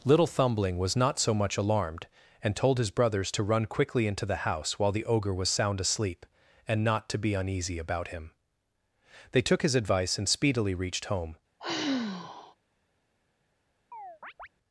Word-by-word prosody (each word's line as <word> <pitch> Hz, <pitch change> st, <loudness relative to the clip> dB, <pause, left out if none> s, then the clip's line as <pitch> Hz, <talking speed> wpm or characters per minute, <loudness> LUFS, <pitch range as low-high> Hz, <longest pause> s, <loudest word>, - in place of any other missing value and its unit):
Little 155 Hz, +6 st, +7 dB
Thumbling 105 Hz, -, 0 dB
was 95 Hz, +4 st, 0 dB
not 130 Hz, +4 st, +2 dB
so 115 Hz, -, +3 dB
much 100 Hz, -2 st, -1 dB
alarmed, 100 Hz, -5 st, -1 dB, 0.4 s
and 105 Hz, -3 st, -1 dB
told 130 Hz, +7 st, +3 dB
his 120 Hz, -5 st, 0 dB
brothers 105 Hz, -4 st, +1 dB
to -, -, -1 dB
run 110 Hz, +1 st, +1 dB
quickly 130 Hz, -2 st, 0 dB
into 100 Hz, -2 st, -3 dB
the -, -, -3 dB
house -, -, -2 dB
while 100 Hz, -1 st, +2 dB
the 110 Hz, +2 st, -3 dB
Ogre 110 Hz, -4 st, 0 dB
was 95 Hz, 0 st, -1 dB
sound 100 Hz, +1 st, +1 dB
asleep, 95 Hz, 0 st, 0 dB, 0.4 s
and 110 Hz, -1 st, +1 dB
not 110 Hz, -1 st, 0 dB
to -, -, -2 dB
be 105 Hz, -1 st, -1 dB
uneasy 95 Hz, -2 st, -3 dB
about 85 Hz, +1 st, -5 dB
him. 80 Hz, -2 st, -12 dB, 1.0 s
They 130 Hz, -, +5 dB
took 185 Hz, +5 st, +2 dB
his 170 Hz, -8 st, +3 dB
advice 95 Hz, -7 st, +2 dB
and 105 Hz, -2 st, -3 dB
speedily 115 Hz, -10 st, +2 dB
reached 90 Hz, 0 st, -4 dB
home. 85 Hz, -5 st, -5 dB
105 Hz, 155 wpm, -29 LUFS, 95-115 Hz, 1.0 s, Little